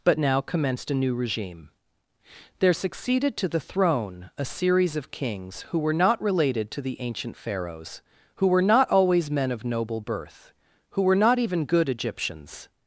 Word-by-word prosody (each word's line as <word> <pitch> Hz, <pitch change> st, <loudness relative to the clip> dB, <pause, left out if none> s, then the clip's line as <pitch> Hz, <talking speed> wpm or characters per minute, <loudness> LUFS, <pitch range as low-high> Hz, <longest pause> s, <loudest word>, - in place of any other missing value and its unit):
But 175 Hz, -, +4 dB
now 135 Hz, -3 st, +2 dB
commenced 140 Hz, -3 st, -2 dB
a -, -, 0 dB
new 130 Hz, -2 st, 0 dB
regime. 100 Hz, -10 st, -5 dB, 0.9 s
There 185 Hz, -1 st, +6 dB
succeeded 255 Hz, -, -1 dB
to 185 Hz, -, -1 dB
the 165 Hz, -, 0 dB
throne 120 Hz, -, -1 dB
a 140 Hz, -, -3 dB
series 180 Hz, +2 st, +1 dB
of 150 Hz, -3 st, -6 dB
kings 95 Hz, -8 st, -6 dB
who 170 Hz, -, -1 dB
were 155 Hz, 0 st, 0 dB
not 185 Hz, +8 st, +3 dB
related 140 Hz, -, 0 dB
to 145 Hz, -, -6 dB
the 130 Hz, -1 st, -6 dB
ancient 120 Hz, -1 st, -5 dB
Pharaohs, 85 Hz, -7 st, -7 dB, 0.4 s
who 195 Hz, -, +3 dB
were 185 Hz, 0 st, +5 dB
not 225 Hz, +7 st, +5 dB
always 180 Hz, -5 st, +4 dB
men 135 Hz, -3 st, 0 dB
of 120 Hz, -1 st, -6 dB
noble 115 Hz, -1 st, -3 dB
birth, 105 Hz, -, -8 dB, 0.4 s
who 195 Hz, -, 0 dB
were 190 Hz, 0 st, +4 dB
not 235 Hz, +5 st, +5 dB
even 180 Hz, -10 st, 0 dB
good 165 Hz, -3 st, +2 dB
Egyptians. 80 Hz, -, -5 dB
145 Hz, 175 wpm, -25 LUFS, 115-185 Hz, 0.9 s, There